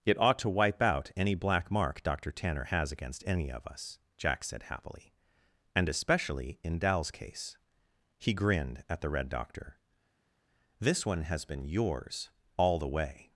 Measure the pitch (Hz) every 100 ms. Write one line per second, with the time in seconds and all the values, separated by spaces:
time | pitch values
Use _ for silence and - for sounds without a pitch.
0 | - 101 117 131 110 95 104 104 117 71
1 | - - 98 92 98 90 - 104 76 -
2 | 80 69 - - 90 71 - 87 73 -
3 | 64 65 - 90 71 60 - - - -
4 | _ _ 80 65 - 57 - 58 - -
5 | - _ _ _ _ _ _ 92 87 -
6 | - 175 - 69 65 - 82 85 95 92
7 | 73 - - - - - _ _ _ _
8 | _ _ - 95 104 90 65 64 - 95
9 | 78 73 65 64 60 - - - _ _
10 | _ _ _ _ _ _ _ _ 117 180
11 | 110 87 80 78 - 69 69 92 110 69
12 | - - - _ _ - 90 85 73 78
13 | 73 - -